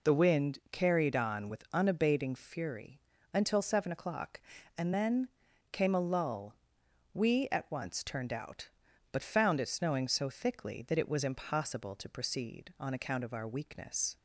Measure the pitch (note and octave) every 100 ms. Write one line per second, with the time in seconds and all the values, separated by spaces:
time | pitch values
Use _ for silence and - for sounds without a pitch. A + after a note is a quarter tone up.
0 | - C#3+ F3 D3+ C#3+ C#3 _ - F3+ E3+
1 | D3 B2+ A2+ G#2 G#2 A2 - - G3 E3+
2 | D#3 D3 C3+ B2+ - E3 E3 A2 - C3+
3 | _ _ _ F#3+ G#3 G#3 - G#3 F#3 E3+
4 | F3+ C#3+ - - - - - - F3 F#3+
5 | A3 B3 B3+ _ _ _ _ - F#3+ F#3
6 | F3 F3+ D#3 G#2 G2+ - _ _ _ _
7 | _ F3 A3+ B3 C#4 E3+ - D3 F#2 -
8 | - C3+ B2 A2+ - - - _ _ _
9 | _ C3 - G#3+ G#3+ D3 A#2+ - E3+ C3+
10 | C3 - C#3 - D3 - G#2 - A#2+ D#3+
11 | - D3 C3+ C3 - D3+ D3 A#2+ G2+ G2
12 | - - A#2+ C#3 A#2 - - - C#3 C3
13 | - C3 A#2+ A#2 A2 B2+ D3 - - -
14 | - -